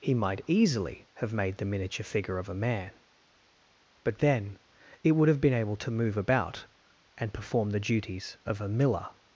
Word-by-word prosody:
He 135 - +2
might 95 -4 0
easily 160 - +2
have 120 - -4
made 100 -3 -1
the 105 - -4
miniature 100 +1 -3
figure 95 -4 -2
of 90 +2 -7
a 90 - -6
man; 105 -2 -2 1.1
but - - -1
then 110 -9 +2 0.5
it 160 - +7
would 155 0 +6
have 155 -3 +5
been 140 -1 +5
able 110 -3 0
to 115 - -5
move 115 -2 0
about, 125 +6 +1 0.5
and 115 -3 -4
perform 110 0 -1
the 105 0 0
duties 105 -3 -2
of 110 -2 -3
a 105 - -4
miller. 120 +5 +1
110 Hz, 180 wpm, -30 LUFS, 100-125 Hz, 1.1 s, it